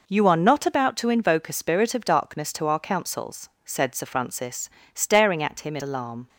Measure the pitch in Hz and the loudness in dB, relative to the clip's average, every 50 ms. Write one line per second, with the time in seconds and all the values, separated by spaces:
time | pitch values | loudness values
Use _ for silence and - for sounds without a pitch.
0 | _ _ 190 208 208 190 170 165 170 220 285 294 - 349 - 285 269 262 262 - | _ _ 2 4 6 6 6 6 6 6 4 4 2 -2 0 2 0 0 -2 -2
1 | - 233 233 233 208 180 160 160 - - - - - - 165 185 233 233 - 240 | -2 0 0 2 4 2 2 2 0 -4 -10 -6 -2 0 2 2 2 0 -2 -4
2 | 202 - 165 143 - _ - 151 151 - - - 160 151 151 156 - - 202 175 | 0 2 2 2 2 _ -8 -8 -8 -8 -6 -4 -2 -2 -2 -2 -2 -4 -4 -4
3 | - - - - 117 - - - - - _ _ _ - - - 139 127 - - | -4 -6 -8 -8 -8 -10 -12 -16 -18 -20 _ _ _ -10 -2 -2 -2 -2 -2 -8
4 | 135 - - 131 123 - - - 127 123 - - - - _ - - _ _ - | -10 -4 -4 -4 -4 -4 -6 -8 -10 -8 -8 -10 -12 -12 _ -20 -20 _ _ -8
5 | - - 208 208 220 208 180 156 151 - - - - 151 151 143 139 139 139 131 | 0 4 6 6 6 4 2 0 -4 -6 -6 -8 -10 -8 -8 -6 -6 -6 -6 -6
6 | 123 117 117 117 123 _ _ | -6 -8 -10 -12 -14 _ _